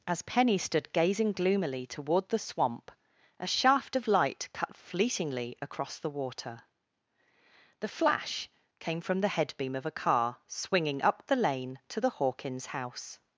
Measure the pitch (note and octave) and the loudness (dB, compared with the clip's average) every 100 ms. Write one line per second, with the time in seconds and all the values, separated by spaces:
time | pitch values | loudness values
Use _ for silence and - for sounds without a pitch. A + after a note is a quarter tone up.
0 | - E3+ - A#3+ B3 F#3+ - D#3 - E3+ | -2 -4 0 2 4 2 2 -2 0 2
1 | E3+ G3+ G#3+ F#3+ F3+ G3+ D#3 C3 B2+ - | 2 4 0 2 2 2 0 -4 -8 -8
2 | C#3+ F3 F#3+ A3+ - - C3 A#2 - - | 2 0 2 -4 -4 0 0 0 -14 -20
3 | _ _ _ _ F#3 - C4 C#4 - C4 | _ _ _ _ -4 4 4 4 0 -4
4 | A3+ G3 C3+ - - - - - - F3 | 2 4 4 -2 -12 -6 -6 -6 -8 -2
5 | A#3+ - D#3+ B2+ A#2+ - D3 - C#3+ - | 0 0 -2 -2 -6 -8 -10 -6 -8 -6
6 | D#3+ C#3+ C3 - B2 A2+ _ _ _ _ | -6 -4 -6 -6 -12 -14 _ _ _ _
7 | _ _ _ _ _ _ _ _ - - | _ _ _ _ _ _ _ _ -10 0
8 | E4 - - - - _ _ _ - E3 | 2 2 -2 -8 -10 _ _ _ -4 -4
9 | E3 F#3 G3 - D3+ - C3+ C3+ D#3 - | -2 0 2 2 0 -2 -4 -4 -6 -2
10 | E3+ C3 A#2 B2 _ - - F#3 D3+ C#3 | 2 4 2 -2 _ -12 0 0 2 2
11 | F#3 - - C4 F3+ C3 B2+ C3 _ - | 2 0 0 2 2 0 -6 -10 _ -2
12 | B3 - C3+ - C#3 B2+ - C#3+ B2 - | -2 2 -2 0 -8 -8 -8 -8 -8 -10
13 | - - _ | -16 -18 _